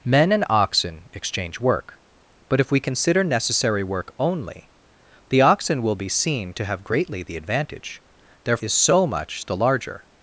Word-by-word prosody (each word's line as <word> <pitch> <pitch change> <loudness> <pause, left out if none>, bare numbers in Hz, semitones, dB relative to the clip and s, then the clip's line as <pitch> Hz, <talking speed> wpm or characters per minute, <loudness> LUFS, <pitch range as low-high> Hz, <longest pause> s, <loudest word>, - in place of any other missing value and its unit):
Men 140 +8 +5
and 215 0 +3
oxen 90 -6 +1
exchange 85 -3 -6
work; - - -1 0.5
but 130 - +1
if 135 - +1
we 140 - +4
consider 145 +8 +1
necessary 115 - +1
work 95 -1 -7
only, 165 -3 -4 0.6
the 130 0 +5
oxen 165 - +4
will 110 -1 0
be 95 0 -8
seen 105 - -1
to 110 - -5
have 100 -2 -6
greatly 105 - -2
the 85 -2 -10
advantage, 80 - -5 0.4
their 120 0 +1
is 110 0 -3
so 185 +1 +6
much 165 - -5
the - - -4
larger. - - -1
120 Hz, 165 wpm, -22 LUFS, 95-150 Hz, 0.6 s, so